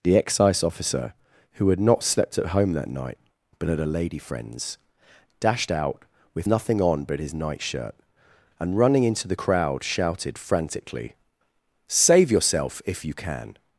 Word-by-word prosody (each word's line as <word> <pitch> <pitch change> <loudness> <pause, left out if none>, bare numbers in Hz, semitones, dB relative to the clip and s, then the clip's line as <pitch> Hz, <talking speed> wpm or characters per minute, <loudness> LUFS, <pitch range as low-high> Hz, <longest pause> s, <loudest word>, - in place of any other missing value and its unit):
The 90 +1 +5
excise 100 -2 +4
officer, 65 -3 -2 0.4
who 100 - +1
had 95 0 +3
not 115 +3 +4
slept - - +1
at - - -1
home 100 0 +1
that 75 -4 -4
night, 65 -1 -9 0.4
but 85 - -3
at 80 -2 -1
a 80 - -2
lady 85 +1 -3
friend's, - - -9 0.6
dashed 110 -2 +1
out 75 -5 -3 0.3
with 90 +5 -4
nothing 110 0 +1
on 85 -5 +2
but 70 +1 -5
his 75 -2 -8
nightshirt, 75 -3 -6 0.6
and 90 +5 -3
running 130 +2 +5
into 110 -4 0
the 95 - -2
crowd 85 -9 0
shouted 85 0 -3
frantically: 80 -2 -5 0.7
"Save 180 +1 +7
yourself, - - +2
if - - -6
you - - -5
can!" - - -10
85 Hz, 155 wpm, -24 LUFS, 75-100 Hz, 0.7 s, Save